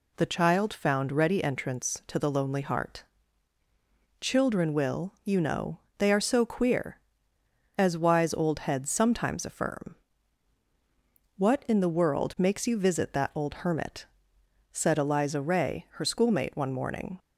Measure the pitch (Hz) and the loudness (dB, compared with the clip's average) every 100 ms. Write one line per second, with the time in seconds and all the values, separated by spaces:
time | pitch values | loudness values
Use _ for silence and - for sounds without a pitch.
0 | _ - 170 - 170 180 208 - 156 135 | _ -4 -2 2 2 4 0 -2 0 0
1 | 135 143 160 196 147 127 - 127 - - | 0 2 2 2 0 -4 -6 -6 -6 -8
2 | - - 147 139 139 139 139 131 - - | -6 -2 0 0 -2 -4 -2 -4 -4 -12
3 | _ _ _ _ _ _ _ _ _ _ | _ _ _ _ _ _ _ _ _ _
4 | _ _ - 262 269 208 160 147 135 147 | _ _ 0 2 2 2 0 0 0 -2
5 | 185 _ - 196 143 - - 160 _ - | -6 _ -2 0 0 -2 -6 -10 _ -2
6 | 202 208 - 247 233 - 247 220 - - | 2 2 2 0 0 0 0 0 -2 -16
7 | _ _ _ _ _ _ _ - 185 165 | _ _ _ _ _ _ _ 0 0 4
8 | 170 170 165 - 156 151 - 139 139 - | 4 4 2 0 -2 0 -2 -2 -2 0
9 | 226 233 135 160 - - - - - - | 2 2 -2 -4 -10 -6 -6 -6 -16 -18
10 | _ _ _ _ _ _ _ _ _ _ | _ _ _ _ _ _ _ _ _ _
11 | _ _ _ - 196 277 - 214 180 160 | _ _ _ 0 2 2 2 2 2 2
12 | 165 139 - - 185 202 - 226 185 165 | 2 2 -2 2 0 2 -2 2 2 0
13 | - 139 139 156 147 - 180 160 - - | -2 -2 -2 -2 -4 -4 -2 -2 -4 -12
14 | - _ _ _ _ _ _ - 170 151 | -20 _ _ _ _ _ _ -2 0 2
15 | 143 147 147 147 139 180 139 - - - | 2 0 0 -2 -2 0 0 -4 -12 -8
16 | 160 - 233 180 - - 135 127 131 - | -6 0 2 2 -2 -4 -6 -4 -6 -6
17 | - 185 _ | -10 -12 _